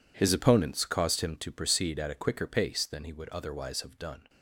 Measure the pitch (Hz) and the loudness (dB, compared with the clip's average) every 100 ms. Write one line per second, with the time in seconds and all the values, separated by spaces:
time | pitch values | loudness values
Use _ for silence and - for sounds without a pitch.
0 | _ - 95 90 - 120 76 - - - | _ 2 4 6 6 6 4 -4 -2 0
1 | 85 - 85 80 - - 80 - 90 73 | 0 0 -2 -4 -10 -6 0 0 0 -2
2 | 73 71 - - 80 120 92 - - 76 | -4 -2 -4 -2 -2 0 0 -2 -6 -8
3 | 78 76 80 87 82 71 65 - 90 - | -10 -10 -10 -8 -8 -8 -6 -8 -10 -12
4 | 80 71 _ _ | -10 -10 _ _